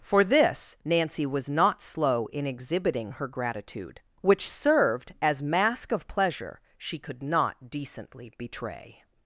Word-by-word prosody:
For 200 0 +5
this, 290 +10 +3
Nancy 160 -1 +1
was 140 0 -4
not 175 +7 +3
slow 135 -8 +1
in 145 -1 -6
exhibiting 125 - -2
her 140 - -6
gratitude, 120 -5 -7 0.2
which 195 0 +5
served 290 - +3
as 150 -2 +2
mask 190 - +1
of 225 - -2
pleasure 195 -5 -2 0.2
she 165 - -6
could 145 -2 -12
not 145 -4 -1
decently 130 -3 -8
betray. 120 -1 -9
145 Hz, 135 wpm, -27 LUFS, 130-180 Hz, 0.2 s, For